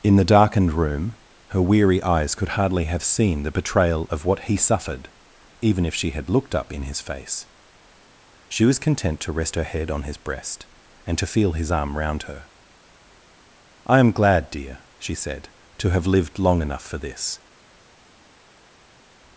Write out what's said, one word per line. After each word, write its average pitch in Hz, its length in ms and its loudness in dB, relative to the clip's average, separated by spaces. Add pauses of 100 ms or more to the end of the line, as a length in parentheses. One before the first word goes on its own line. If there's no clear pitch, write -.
In 101 120 6
the 98 100 6
darkened 101 480 6
room, 80 420 -2 (320)
her 95 140 0
weary 95 420 4
eyes 82 300 0
could 95 160 -4
hardly 90 360 0
have 85 180 -4
seen 85 400 0
the 76 80 -4
betrayal 85 600 0
of 78 140 -6
what 92 160 0
he 101 140 -2
suffered 80 540 -4 (520)
even 95 240 2
if 78 80 -2
she - 180 -4
had 71 180 -8
looked 123 260 -2
up - 160 -6
in 71 120 -10
his 69 180 -10
face. - 460 -12 (1000)
She - 160 -2
was 127 160 4
content 92 420 -2
to - 120 -8
rest 80 240 -4
her 80 80 -2
head 78 260 -6
on 73 120 -4
his 71 140 -10
breast, - 500 -12 (380)
and 85 140 -4
to 98 80 -4
feel 104 240 2
his 80 180 -4
arm 73 280 -2
round 76 260 -4
her. 69 240 -16 (1400)
"I 131 140 6
am 117 140 6
glad, 98 380 4
dear," 65 340 -12 (140)
she - 160 -8
said, 69 340 -10 (300)
"to 104 100 0
have 87 180 2
lived 92 320 2
long 90 220 4
enough 71 240 -6
for - 120 -12
this." - 440 -10 (2000)